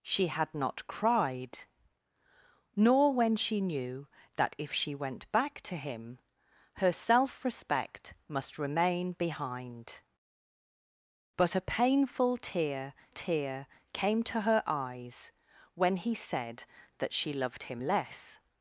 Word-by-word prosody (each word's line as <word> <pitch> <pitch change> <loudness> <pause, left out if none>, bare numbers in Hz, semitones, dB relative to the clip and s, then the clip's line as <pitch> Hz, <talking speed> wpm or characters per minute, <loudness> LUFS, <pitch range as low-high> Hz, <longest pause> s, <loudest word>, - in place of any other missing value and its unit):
she 190 -2 +3
had 155 -1 -2
not 135 -4 -3
cried, 165 - +1 1.2
nor 260 +7 +7
when 230 -3 +4
she 215 -1 +2
knew 140 -6 -4 0.3
that - - +2
if 150 -1 -7
she 145 -2 +1
went 135 -2 -7
back 260 +7 +1
to 185 - -5
him 125 -5 -8 0.6
her 185 -2 +4
self 245 +9 +3
respect 255 -3 -2
must 135 -4 -4
remain 175 +5 +1
behind. 130 -9 -6 1.4
But 180 0 +3
a 185 - +3
painful 250 +3 +3
tear 140 - -2 0.2
tear 140 -6 -3 0.3
came 215 +4 +1
to 225 -1 -1
her 220 +1 +4
eyes 125 -4 -4 0.4
when 185 +1 +3
he 230 +6 -1
said 120 - -4 0.3
that - - -3
she 150 - +1
loved 130 -3 -3
him 125 -2 -8
less. 130 - -2
165 Hz, 125 wpm, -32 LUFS, 135-220 Hz, 1.4 s, nor